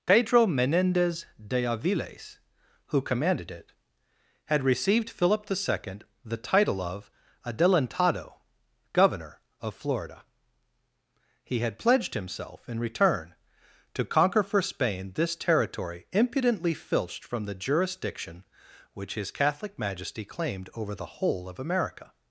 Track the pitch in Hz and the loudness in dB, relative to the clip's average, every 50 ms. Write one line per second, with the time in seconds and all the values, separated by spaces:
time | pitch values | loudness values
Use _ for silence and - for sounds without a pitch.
0 | _ - 190 233 233 - 247 240 233 202 156 127 127 135 156 180 185 185 180 180 | _ 6 4 4 6 6 4 4 6 6 4 2 2 4 4 4 2 4 2 2
1 | 175 175 170 170 - - _ - 110 104 127 123 123 120 117 110 123 175 202 147 | 2 2 0 -4 -10 -16 _ -20 -6 -2 -2 0 0 0 -2 0 0 0 0 0
2 | - - - - - - - _ _ _ _ _ _ _ _ _ _ _ - 139 | -2 -4 -10 -16 -18 -20 -20 _ _ _ _ _ _ _ _ _ _ _ 0 0
3 | 135 - 123 120 143 180 180 113 85 - 87 85 - _ _ _ _ _ _ _ | 0 2 -2 0 2 0 0 0 -2 -8 -12 -14 -14 _ _ _ _ _ _ _
4 | _ _ _ _ _ _ _ _ _ - 151 143 131 131 127 - - 190 214 233 | _ _ _ _ _ _ _ _ _ -2 -2 2 4 2 2 2 2 2 2 2
5 | 214 - - - 180 175 208 208 - - 196 175 - - - 87 - 95 95 110 | 0 -2 -2 0 2 2 2 0 0 -6 -4 -4 0 -2 -2 -2 -4 -8 -10 -10
6 | - _ _ _ _ 113 113 113 - - - 202 208 - 101 95 90 87 90 101 | -12 _ _ _ _ -6 -6 -6 -2 2 4 4 4 4 0 -2 -2 -4 -4 -6
7 | - _ _ _ _ _ _ _ _ 120 113 110 170 185 190 160 131 - - - | -10 _ _ _ _ _ _ _ _ -8 0 2 4 6 6 4 2 0 0 2
8 | 180 175 117 92 78 - - _ _ _ _ _ _ _ _ _ _ _ - 175 | 2 2 2 0 -6 -10 -18 _ _ _ _ _ _ _ _ _ _ _ 4 4
9 | 196 180 110 87 80 76 - _ _ _ _ _ - 107 - - - 143 131 107 | 4 4 4 -2 -8 -12 -16 _ _ _ _ _ -8 -8 -6 -4 -4 -2 -2 -2
10 | 85 80 80 - - _ _ _ _ _ _ _ _ _ _ _ _ _ _ _ | -4 -8 -12 -18 -20 _ _ _ _ _ _ _ _ _ _ _ _ _ _ _
11 | _ _ _ _ _ _ _ _ _ _ 135 113 117 113 101 - - 233 254 254 | _ _ _ _ _ _ _ _ _ _ -2 0 0 -2 -4 0 2 2 2 2
12 | 196 - - 110 95 92 - - 98 - - - _ - 117 113 120 117 - - | 2 -4 -6 -6 -6 -6 -8 -10 -10 -10 -12 -16 _ -8 -6 -4 -4 -4 0 2
13 | 202 185 131 87 80 85 - _ _ _ _ _ _ _ _ _ _ _ _ - | 2 2 2 0 -6 -10 -20 _ _ _ _ _ _ _ _ _ _ _ _ -6
14 | 120 - - 160 170 190 - 220 196 - - 202 175 - - _ 131 110 98 92 | -4 2 4 4 4 4 4 0 0 2 0 0 0 -2 -4 _ -2 -2 0 -4
15 | 95 95 92 151 165 165 - _ - - 165 143 117 104 - - 95 87 87 87 | -6 -6 -2 -2 -2 -2 -4 _ 0 2 2 2 2 0 -4 -6 -6 -6 -8 -10
16 | - _ - 196 240 240 - 277 240 240 233 170 165 170 156 - - - 175 127 | -12 _ 2 2 2 2 2 0 0 0 0 0 -2 -2 -2 -2 -4 0 0 0
17 | 92 90 - - - - - 113 107 101 101 92 - 131 139 165 185 180 - - | 0 -2 -8 -14 -8 -6 -6 -4 -4 -4 -6 -6 -2 0 2 2 0 0 -4 -6
18 | - 101 - - - - 85 90 - _ _ _ - - - - - _ _ 98 | -6 -6 -6 -6 -12 -12 -12 -16 -18 _ _ _ -20 -20 -20 -20 -20 _ _ -10
19 | 98 - - 110 98 - - - 143 147 143 - - 196 _ - 113 101 95 87 | -10 -6 -6 -6 -6 -6 -2 0 0 0 0 -2 -12 -12 _ -4 -4 -4 -4 -6
20 | 85 - - - 104 - - - 170 143 101 95 92 - - 117 110 101 104 - | -10 -10 -8 -10 -12 -10 -6 -6 -4 -4 -4 -6 -10 -10 -8 -8 -6 -6 -6 -8
21 | 90 - - - 190 180 113 90 90 92 90 123 131 160 180 185 139 - - - | -8 -10 -6 -2 0 0 0 -2 -4 -8 -10 -8 -6 -4 -2 -2 -2 -4 -6 -14
22 | - - _ _ _ _ | -20 -20 _ _ _ _